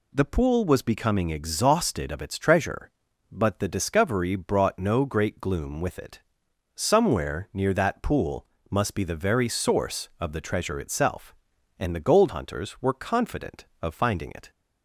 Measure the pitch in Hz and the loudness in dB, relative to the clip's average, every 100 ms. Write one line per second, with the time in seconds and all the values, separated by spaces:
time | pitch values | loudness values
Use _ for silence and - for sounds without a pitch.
0 | _ 131 143 - 254 240 196 131 - 107 | _ -2 0 2 4 4 4 2 2 0
1 | 113 101 85 78 78 80 131 160 - - | 0 2 0 -4 -6 0 2 4 0 -6
2 | 69 76 147 - - 170 101 - - _ | -8 -8 -10 -4 2 2 2 -10 -12 _
3 | _ _ _ 95 110 - 95 95 - 208 | _ _ _ 0 0 0 -4 -2 0 2
4 | 208 101 87 95 85 101 98 - 95 117 | 2 0 0 -4 0 2 2 2 0 2
5 | 139 107 107 - 95 90 71 76 90 - | 2 0 0 -2 -2 -2 -2 -4 -6 -6
6 | - - _ _ _ _ _ - - 214 | -16 -20 _ _ _ _ _ -8 2 4
7 | 233 104 71 76 95 95 98 95 95 - | 4 2 0 -4 -6 0 0 2 0 0
8 | - 147 78 64 _ _ _ 101 101 - | 0 0 0 -4 _ _ _ -2 -2 -2
9 | 87 80 95 120 120 - - 185 - - | -4 -2 0 0 0 -2 0 0 0 -8
10 | - _ 85 78 - 92 85 71 - - | -12 _ -6 -6 -4 -4 -4 -8 -6 0
11 | 139 - - _ _ _ _ - 90 85 | 0 0 -16 _ _ _ _ -6 -4 -2
12 | 80 180 165 87 - 67 101 - 127 - | 4 6 4 0 -8 -8 -8 -4 -4 -4
13 | - 233 233 - - - - _ - - | -2 -2 -2 -6 -10 -14 -20 _ -8 -2
14 | 120 92 67 - - _ _ _ | -2 0 -6 -12 -20 _ _ _